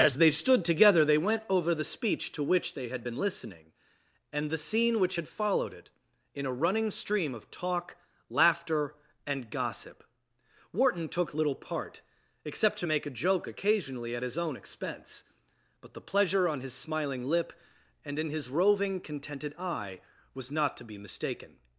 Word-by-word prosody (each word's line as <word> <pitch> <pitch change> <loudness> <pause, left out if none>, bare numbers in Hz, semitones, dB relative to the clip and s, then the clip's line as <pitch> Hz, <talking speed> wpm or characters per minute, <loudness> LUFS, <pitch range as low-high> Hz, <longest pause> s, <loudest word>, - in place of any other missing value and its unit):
As 140 -4 +8
they 160 0 +7
stood 180 - +7
together 170 -1 +7
they 150 0 +4
went 220 +6 0
over 175 -3 +2
the 155 -1 -2
speech 215 +7 +2
to 150 - -3
which 180 +5 +2
they 125 -3 -6
had 125 -1 -6
been 120 -1 -6
listening, 95 - -3 0.6
and 150 +1 -2
the 155 -1 +2
scene 225 +4 +4
which 185 -1 +2
had 170 -2 -3
followed 210 -2 -1
it, - - -17 0.5
in 140 - -5
a 130 - -2
running 195 - 0
stream 190 -9 +1
of 115 - -11
talk, 180 -1 -4 0.3
laughter, 155 +1 +2 0.3
and 135 -5 -4
gossip. - - -4 0.7
Wharton 195 - +1
took 175 -3 -2
little 150 -2 0
part, - - -7 0.4
except - - +2
to 175 - -2
make 155 -2 0
a 130 -4 -7
joke 185 +8 +1
occasionally 135 - -1
at 125 - -4
his 125 +5 -4
own 165 -6 -2
expense, - - -6 0.6
but - - -18
the - - -13
pleasure 195 -2 +3
on 150 -4 -3
his 130 -1 -4
smiling 140 -4 -2
lip, 170 +3 0 0.5
and 145 +1 -5
in 155 -1 -2
his 150 -5 -4
roving, 195 +4 +2
contented 145 -1 -7
eye 105 - -5 0.3
was 130 0 -6
not 150 -2 0
to 120 - -10
be 105 -2 -11
mistaken. 100 -2 -4
155 Hz, 175 wpm, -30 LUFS, 135-185 Hz, 0.7 s, As